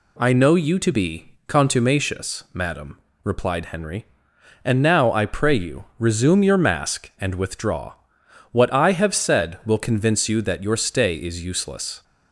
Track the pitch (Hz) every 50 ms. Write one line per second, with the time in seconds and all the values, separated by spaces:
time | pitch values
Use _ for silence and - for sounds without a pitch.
0 | _ _ _ - 120 123 127 127 131 143 165 185 156 143 180 190 - 190 139 110
1 | 92 82 80 82 - - _ _ _ - - 143 143 131 - 127 117 123 143 147
2 | - - - - - - - - - _ _ 90 90 85 80 76 73 71 69 _
3 | _ _ _ _ _ 104 95 - - 95 87 85 82 - - 80 80 78 82 107
4 | - _ _ _ _ _ _ _ _ - - _ _ 127 127 127 139 156 180 160
5 | 131 117 - 107 107 104 - - - 147 147 107 87 80 67 69 - _ _ _
6 | 113 117 107 107 120 147 180 202 196 190 196 190 165 110 85 73 71 - - -
7 | - - _ _ 98 92 92 90 95 - - - - 107 87 71 - - - _
8 | _ _ _ _ _ _ - - - _ - 117 123 120 - 135 156 185 196 165
9 | 208 202 196 - - - 151 110 85 82 85 - - 107 110 110 - - 113 107
10 | 101 113 110 104 - - 107 110 104 101 87 76 95 104 113 107 - - - 139
11 | 120 95 85 73 - 87 87 87 85 90 90 - - - 65 - - - - -
12 | _ _ _ _ _ _